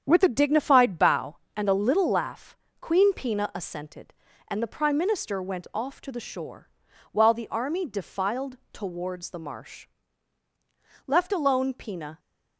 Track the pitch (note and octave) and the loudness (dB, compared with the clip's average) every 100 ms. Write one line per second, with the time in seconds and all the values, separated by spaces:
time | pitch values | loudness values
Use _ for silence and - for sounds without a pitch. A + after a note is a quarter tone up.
0 | - E4+ F4 A3+ C#4+ D4+ - C4 B3 E3+ | 4 4 4 4 2 2 6 6 6 4
1 | F3 C#3+ B2 - _ - G3+ G3 G#3 E4+ | 2 2 -4 -12 _ -4 0 2 2 2
2 | D#4+ F#3+ C3+ C#3 - _ _ _ - E4+ | 2 0 -2 -10 -20 _ _ _ 0 4
3 | G4+ F#4+ B3+ G#3 G#3 - - D#3 D3+ D3+ | 4 2 -4 -2 -2 -6 -8 -10 -12 -16
4 | - _ _ _ _ G3+ A3+ - D4+ D4 | -20 _ _ _ _ -4 -4 -2 0 2
5 | F#4 G#4 - G3 F#3 F#3 - G#3+ C4 - | 0 -2 -4 -6 -4 -6 -6 -6 -6 -10
6 | - A#3 - F#3 D3 G2+ _ _ _ _ | -10 -10 -10 -10 -10 -12 _ _ _ _
7 | _ G#3+ A3 A#3 A#3 G#3+ C4 F4 D#4 G3 | _ 4 4 4 -4 -4 -2 -4 -4 -6
8 | - - F#3+ B3 C#4 B3 _ - G3 F3 | -8 -4 -2 -2 -6 -10 _ -8 -8 -4
9 | F3+ F3+ - E3+ D#3+ A2+ C3 - - _ | -6 -6 -10 -10 -10 -12 -14 -20 -20 _
10 | _ _ _ _ _ _ _ _ _ - | _ _ _ _ _ _ _ _ _ -20
11 | - D4 - F4+ C#4 C4 C4+ B3 - F3+ | 0 0 0 0 2 2 0 -4 -10 -8
12 | D3+ D#3+ _ _ _ | -8 -12 _ _ _